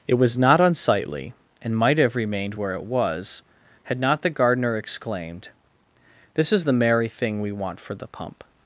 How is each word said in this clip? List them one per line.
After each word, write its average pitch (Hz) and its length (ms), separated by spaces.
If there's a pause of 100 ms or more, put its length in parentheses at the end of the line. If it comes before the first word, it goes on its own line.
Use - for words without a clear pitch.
It 127 80
was 123 220
not 131 220
unsightly, 104 760 (280)
and 113 140
might 123 200
have 123 180
remained 104 400
where 101 200
it 85 100
was, 101 580 (420)
had 127 160
not 135 220
the 185 80
gardener 123 480
exclaimed," 90 720 (840)
This 156 180
is 185 120
the 147 100
merry 117 360
thing 107 320
we 104 120
want 95 280
for - 140
the - 120
pump." - 380 (220)